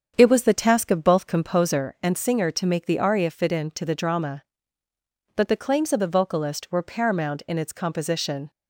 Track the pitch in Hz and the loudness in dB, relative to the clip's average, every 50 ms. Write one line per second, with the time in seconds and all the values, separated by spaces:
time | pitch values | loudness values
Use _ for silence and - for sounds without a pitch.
0 | _ _ _ - 247 226 262 240 - 233 202 - - 226 233 233 - - 196 165 | _ _ _ 6 8 8 8 4 4 2 0 2 4 2 2 2 2 -2 -2 2
1 | 151 180 180 190 - - - 170 160 - - 175 175 170 160 143 135 131 - _ | 4 4 4 4 2 0 -2 -2 -2 0 0 0 2 2 0 -2 -4 -6 -8 _
2 | - 175 180 - - 247 247 233 185 160 - - 196 180 175 175 _ - 170 - | -2 -2 -2 -2 -2 -2 0 0 0 -2 -2 -2 -2 0 0 0 _ -2 -2 0
3 | - 196 214 208 175 160 - - 180 160 170 160 151 156 _ - 175 156 160 - | 0 0 2 2 0 -2 -2 -2 -2 -2 0 -2 -4 -6 _ -6 -4 -4 -4 -2
4 | 175 165 170 170 165 143 139 139 _ _ _ _ _ _ _ _ _ _ _ _ | -2 -2 -2 -2 -4 -6 -8 -10 _ _ _ _ _ _ _ _ _ _ _ _
5 | _ _ _ _ _ _ _ - 208 - 220 - - - 269 302 311 - 302 214 | _ _ _ _ _ _ _ -2 0 0 0 -2 0 -2 0 0 2 0 0 -2
6 | 196 170 165 185 190 _ - 160 151 147 151 - - _ - 175 170 - - 226 | 0 0 2 0 0 _ -2 -4 -4 -4 -6 -8 -10 _ -4 -4 -4 -4 -6 -2
7 | 233 233 196 170 156 147 147 147 - - 170 160 156 - - - - 170 160 170 | -2 0 0 -2 -2 -4 -6 -8 -6 -6 -4 -4 -4 -6 -8 -6 -6 -6 -4 -4
8 | 147 - 165 156 - - 143 139 143 147 _ _ _ | -4 -4 -4 -4 -4 -6 -6 -8 -8 -12 _ _ _